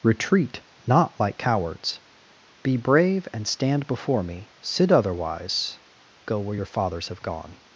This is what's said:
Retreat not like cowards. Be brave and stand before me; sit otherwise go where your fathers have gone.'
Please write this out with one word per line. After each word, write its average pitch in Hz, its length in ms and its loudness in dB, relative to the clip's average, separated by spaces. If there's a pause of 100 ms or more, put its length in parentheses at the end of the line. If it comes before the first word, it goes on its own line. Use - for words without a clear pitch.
Retreat 120 580 2 (260)
not 143 320 4
like 101 200 -2
cowards. 98 600 -2 (640)
Be 131 140 0
brave 175 560 2
and 107 120 -6
stand 139 420 -2
before 123 360 -2
me; 87 260 -10 (120)
sit - 300 0
otherwise 90 880 0 (460)
go 107 140 -2
where 101 160 -4
your 101 100 -4
fathers 90 440 -4
have 90 140 -10
gone.' 80 340 -8 (180)